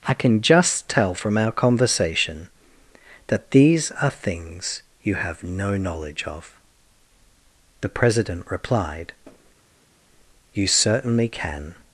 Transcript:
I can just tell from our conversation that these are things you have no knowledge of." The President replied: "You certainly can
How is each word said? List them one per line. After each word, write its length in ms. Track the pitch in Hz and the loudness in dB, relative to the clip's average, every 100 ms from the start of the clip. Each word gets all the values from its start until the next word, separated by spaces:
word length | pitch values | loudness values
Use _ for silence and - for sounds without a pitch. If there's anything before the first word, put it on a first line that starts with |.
| - | -2
I 60 | |
can 260 | 131 127 110 | 2 4 4
just 480 | 110 165 175 - - | 6 6 6 -2 -2
tell 240 | - 95 | 0 0
from 240 | 90 107 107 | 0 -2 0
our 140 | 110 | 0
conversation 960 | - 123 120 127 - 87 80 - 78 85 _ _ _ _ - - - - | 2 2 4 2 2 -2 -2 -4 -6 -16 _ _ _ _ -20 -20 -20 -4
that 240 | 107 - | -4 4
these 400 | 135 147 165 - - | 6 8 4 -2 -4
are 80 | 139 | -4
things 720 | - - 85 82 87 - - _ _ | -2 -8 -6 -10 -12 -10 -10 _ _
you 120 | 104 | -4
have 280 | 95 90 82 | -4 -6 -8
no 340 | 87 92 98 98 | -8 -6 -2 -2
knowledge 460 | 92 82 78 76 | -4 -6 -8 -10
of." 360 | 80 76 - _ _ _ _ _ _ _ _ _ _ _ _ _ | -10 -12 -16 _ _ _ _ _ _ _ _ _ _ _ _ _
The 80 | 104 | -8
President 600 | - 120 113 104 87 - | 0 2 2 -2 -8 -8
replied: 640 | 92 - 120 82 78 85 - - - _ _ _ _ _ _ _ _ _ _ _ | -10 -2 -2 -2 -8 -14 -18 -20 -20 _ _ _ _ _ _ _ _ _ _ _
"You 100 | - | -4
certainly 640 | 95 - 107 117 120 117 117 | 0 2 2 0 2 0 0
can 460 | - 85 73 76 90 _ | -4 -8 -8 -12 -16 _